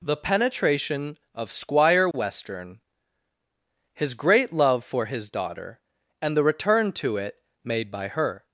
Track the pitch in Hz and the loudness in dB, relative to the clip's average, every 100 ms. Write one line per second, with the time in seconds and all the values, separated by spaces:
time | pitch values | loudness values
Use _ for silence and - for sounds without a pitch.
0 | 151 147 - 202 247 - 170 143 - 143 | -2 -4 0 0 0 0 0 2 -2 -4
1 | 147 147 _ - 110 - - 147 156 180 | -6 -10 _ -12 -6 -6 0 4 6 6
2 | 185 139 104 - - 92 90 101 _ _ | 2 0 -4 -4 -8 -12 -12 -18 _ _
3 | _ _ _ _ _ _ _ _ _ - | _ _ _ _ _ _ _ _ _ -6
4 | 147 117 147 220 262 160 139 127 - 127 | -6 0 4 4 4 2 4 2 -2 -4
5 | 110 123 107 104 90 87 90 - _ _ | -4 -6 -6 -6 -6 -8 -14 -16 _ _
6 | _ _ 156 151 147 151 202 226 208 - | _ _ -2 2 2 0 2 2 2 -2
7 | 135 104 101 - _ _ 117 113 107 101 | -4 -4 -6 -10 _ _ -4 -4 -4 -6
8 | 98 156 143 95 _ | -6 -2 -4 -4 _